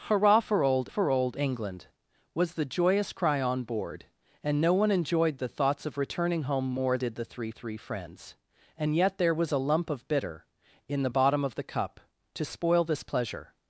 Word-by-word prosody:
"Hurrah 210 +1 +7
for 210 -7 +1
old 130 -2 +2
for 200 -7 0
old 130 -2 +1
England!" 110 -10 -3 0.5
was 175 +1 0
the 155 - -1
joyous 180 +9 +2
cry 145 -3 +1
on 125 0 0
board, 110 -2 -6 0.4
and 150 0 +1
no 170 +2 +5
one 210 +2 +4
enjoyed 165 -5 +2
the 125 - -2
thoughts 140 +1 0
of 150 - -6
returning 170 +3 -1
home 135 -1 -1
more 130 0 0
did 120 -3 -3
the 115 - -4
three 115 -1 -7
three 110 -1 -8
friends, 110 - -10 0.4
and 150 -1 0
yet 190 +3 +3
there 170 -2 +3
was 165 0 -1
a 145 - +2
lump 150 +5 +1
of 140 -5 -5
bitter 135 - -2 0.4
in 140 -1 -1
the 130 - +1
bottom 135 +3 +3
of 135 - -4
the - - -4
cup - - -5 0.3
to - - -4
spoil 170 0 +2
this 155 -3 -2
pleasure. 120 -4 -4
145 Hz, 195 wpm, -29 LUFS, 130-170 Hz, 0.5 s, Hurrah